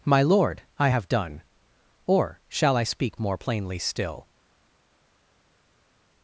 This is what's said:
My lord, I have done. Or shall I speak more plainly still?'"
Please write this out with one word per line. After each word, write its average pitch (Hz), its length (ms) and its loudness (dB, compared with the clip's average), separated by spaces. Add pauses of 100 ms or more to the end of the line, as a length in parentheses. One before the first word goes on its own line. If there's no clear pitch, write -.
My 139 180 4
lord, 151 400 2 (140)
I 143 120 2
have 120 200 0
done. 82 340 -2 (640)
Or 185 420 0
shall 135 280 2
I 117 80 0
speak - 340 -4
more 101 200 -2
plainly 98 420 -4
still?'" - 480 -6 (2000)